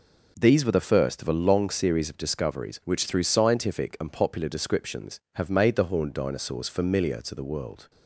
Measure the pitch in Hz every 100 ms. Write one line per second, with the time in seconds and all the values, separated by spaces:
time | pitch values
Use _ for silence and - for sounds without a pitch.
0 | _ _ _ - 113 151 127 90 - 104
1 | 65 - 80 80 90 98 101 - 92 82
2 | 78 - 73 - 80 67 53 - - 90
3 | - 92 85 - 110 120 - 80 69 -
4 | 76 - 104 - 78 78 - 92 - 58
5 | 50 - _ - 80 95 113 104 87 90
6 | 76 69 67 67 - 64 - - 90 98
7 | 82 58 - 60 67 76 58 50 - _